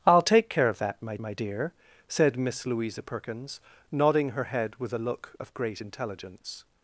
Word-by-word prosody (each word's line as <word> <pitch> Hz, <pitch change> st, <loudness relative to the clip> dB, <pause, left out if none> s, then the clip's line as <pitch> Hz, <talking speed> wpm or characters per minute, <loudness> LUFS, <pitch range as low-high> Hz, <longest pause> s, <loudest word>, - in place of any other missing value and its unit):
I'll 175 Hz, 0 st, +10 dB
take 225 Hz, +4 st, +7 dB
care -, -, +4 dB
of 110 Hz, -, -1 dB
that, 100 Hz, -1 st, -3 dB
my 110 Hz, -2 st, -6 dB
my 110 Hz, -2 st, -7 dB
dear," 105 Hz, -, -4 dB, 0.3 s
said 145 Hz, -6 st, +4 dB
Miss 130 Hz, -1 st, -2 dB
Louisa 115 Hz, -4 st, -3 dB
Perkins, 120 Hz, +4 st, -8 dB, 0.3 s
nodding 150 Hz, 0 st, +4 dB
her 130 Hz, -1 st, -3 dB
head 115 Hz, -4 st, -3 dB
with 125 Hz, -2 st, -5 dB
a 120 Hz, -, -2 dB
look 120 Hz, +1 st, -5 dB
of -, -, -12 dB
great 115 Hz, -3 st, -4 dB
intelligence. 100 Hz, -3 st, -9 dB
120 Hz, 185 wpm, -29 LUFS, 110-140 Hz, 0.3 s, I'll